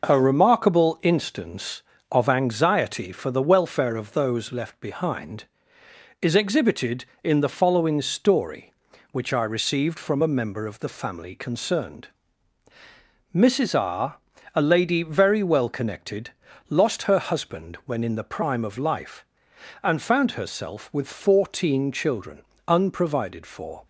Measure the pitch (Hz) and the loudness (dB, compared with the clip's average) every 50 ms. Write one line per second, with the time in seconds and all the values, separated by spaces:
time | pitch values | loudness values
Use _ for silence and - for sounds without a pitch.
0 | - - 147 135 131 135 135 147 185 233 240 214 - 208 165 170 165 160 - - | 4 4 4 6 6 4 6 6 6 6 4 4 4 4 4 4 2 2 0 0
1 | - 170 175 151 - - - - 87 82 87 95 - - - - _ _ _ _ | 2 2 2 2 0 -4 -10 -10 -10 -10 -12 -12 -12 -12 -12 -14 _ _ _ _
2 | _ _ - 127 117 139 127 131 135 123 110 104 151 175 208 185 120 - - - | _ _ 0 2 4 4 2 2 0 -2 0 2 2 2 4 2 0 -2 -6 -10
3 | 104 92 92 - - 135 123 131 135 156 190 190 175 - - - 135 120 113 113 | -10 -10 -12 -8 -8 -2 -2 0 4 4 4 4 4 0 -2 -2 0 0 -2 -4
4 | 107 - - 160 143 131 120 117 107 - 123 123 110 - _ _ - 104 - - | -6 -4 -2 -2 0 0 -2 -2 -4 -6 -8 -8 -8 -10 _ _ -14 -12 -8 -6
5 | 185 170 127 110 113 - 110 107 - _ _ _ _ _ _ _ - - - - | -4 -4 -4 -6 -8 -12 -14 -14 -16 _ _ _ _ _ _ _ -20 -20 -20 -20
6 | - - _ _ - 165 156 202 214 190 214 311 254 220 - - 135 117 120 127 | -20 -20 _ _ -2 2 2 2 2 2 0 2 2 2 0 0 -2 -4 -4 -6
7 | - _ _ _ - 165 151 147 143 135 - - 185 180 180 175 165 160 151 147 | -8 _ _ _ 0 2 2 2 2 0 2 2 2 4 4 2 2 2 0 0
8 | 131 - - - _ 208 190 151 92 80 73 71 - _ _ _ _ _ - _ | -2 -4 -6 0 _ 4 4 4 0 -4 -10 -14 -16 _ _ _ _ _ -20 _
9 | _ _ - 131 123 - 139 123 113 107 110 110 - - - 139 143 165 165 - | _ _ -8 -6 -4 -2 0 0 0 0 -2 -4 -2 -2 -2 0 -2 -2 -4 -6
10 | - - 147 139 156 160 143 127 113 107 95 107 107 107 104 - - 135 - - | -4 -2 0 0 2 0 0 -2 -2 -4 -6 -6 -8 -8 -8 -8 -10 -10 -8 -8
11 | - 113 90 82 82 90 92 _ - 127 120 117 - - 180 160 113 78 73 73 | -8 -8 -8 -8 -12 -14 -14 _ -8 -8 -8 -8 -4 -2 -2 -2 -2 -6 -12 -16
12 | - - _ _ _ _ _ _ _ _ _ _ _ _ _ - - - - _ | -20 -20 _ _ _ _ _ _ _ _ _ _ _ _ _ -20 -20 -20 -20 _
13 | _ _ _ _ _ _ - 165 220 262 254 - 254 180 - 135 101 90 87 95 | _ _ _ _ _ _ 2 4 4 4 4 2 -2 0 0 0 0 0 -2 -4
14 | 120 147 - _ _ _ _ - - - _ 165 147 147 175 180 180 165 175 165 | -4 -4 -6 _ _ _ _ -20 -20 -4 _ 0 4 4 4 4 4 2 0 -2
15 | 170 160 156 165 196 196 214 214 202 175 160 139 123 113 - - 120 110 92 - | -2 0 2 4 4 4 4 2 2 2 2 2 2 0 -2 -4 -4 -4 -4 -8
16 | _ - 104 104 117 - _ _ _ - - - _ _ 151 160 202 226 - - | _ -10 -10 -10 -10 -12 _ _ _ -20 -20 -20 _ _ 2 2 4 2 2 -4
17 | - - 196 180 - - 175 151 - _ - 82 80 85 85 - _ - 120 113 | 0 2 2 2 2 -2 -4 -4 -4 _ -12 -14 -12 -14 -16 -16 _ -6 -4 -4
18 | 117 117 110 110 104 _ - - 170 151 131 117 113 104 98 117 143 160 147 127 | -2 -2 -2 -4 -6 _ -6 -4 -2 -2 -2 -2 -4 -6 -6 -4 -4 -4 -4 -4
19 | - - - - _ _ _ _ _ _ _ _ - - - - - 190 160 147 | -8 -14 -18 -20 _ _ _ _ _ _ _ _ -20 -20 -20 -4 -2 0 0 0
20 | - - 233 277 277 226 - - 98 - - - 104 80 90 113 - - - 143 | 2 2 2 4 4 0 0 -4 -8 -8 -8 -10 -10 -10 -10 -14 -14 -6 -4 -4
21 | 135 - - - - 202 196 196 190 - - - - 160 135 135 139 139 127 - | -4 -4 -12 -2 4 6 6 6 4 2 -4 -2 0 2 2 2 0 -2 -4 -2
22 | - 156 127 104 90 78 71 - _ _ _ _ _ - 170 180 196 190 - - | -2 -2 -2 -2 -8 -12 -18 -18 _ _ _ _ _ 2 2 4 4 0 0 -2
23 | 180 156 147 135 107 90 - 82 - - - - - 80 78 90 - | -2 0 0 -2 -2 -4 -8 -14 -18 -18 -14 -12 -12 -12 -12 -14 -16